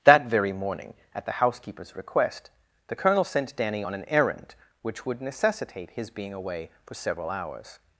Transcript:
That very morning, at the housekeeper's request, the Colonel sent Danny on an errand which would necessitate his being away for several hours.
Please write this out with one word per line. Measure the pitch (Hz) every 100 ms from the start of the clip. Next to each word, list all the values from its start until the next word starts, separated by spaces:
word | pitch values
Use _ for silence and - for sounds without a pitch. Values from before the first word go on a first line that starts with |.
That | - 143
very | 123 110 98
morning, | 95 98 90 - - _
at | - -
the |
housekeeper's | - 123 - - - 90 -
request, | - - 123 - - _ _ _ -
the |
Colonel | - 190 196
sent | 175 143 131 -
Danny | 110 104
on | 98
an | 98 -
errand | 151 120 - - - _ _
which | 113 110
would | 131 120
necessitate | 135 - 214 208 127 98 87
his | - 107
being | - 101
away | 98 92 87 82 _
for | -
several | - 101 85 82
hours. | 95 82 60 - - _